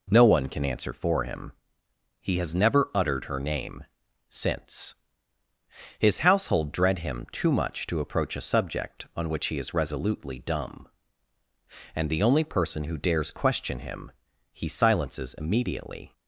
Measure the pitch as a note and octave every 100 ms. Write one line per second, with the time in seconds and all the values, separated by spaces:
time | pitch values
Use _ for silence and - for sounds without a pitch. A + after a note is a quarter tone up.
0 | - A2 A#2+ D#2+ C2+ D#2 C#2+ B1 C#2 -
1 | E2+ D2 B1 G1+ G1+ - _ _ _ _
2 | _ _ - F2+ E2 E2+ A2 C#3 C3 G2
3 | D#2 C2+ - C#2 C#2+ D2+ G#1+ G1+ - _
4 | _ _ _ - F#2 - - - - -
5 | _ _ _ _ _ _ _ - - -
6 | A2 - E3+ G3 - F2+ D2+ - F#2 F2+
7 | D#2+ A#1+ A1+ - E3 B2 B1+ - - E2
8 | C#2+ - D2+ D2 - A#2 F2+ - - _
9 | - - E2 D#2 - C#2+ C2 E2 D2 C#2+
10 | F#2 G#2+ C#2 B1+ - D2+ A1+ G1+ - _
11 | _ _ _ _ _ _ _ - - -
12 | D#2 D#2 G#2+ C#3+ D3+ G2+ E2 D#2 D2+ D#2+
13 | F2 E2 D2 - C3 - - C2 B1 G1+
14 | G1+ _ _ _ _ - E2 - A2+ G2
15 | C#2 - C2 - D#2 A2 G#2+ A#1+ - G1+
16 | - _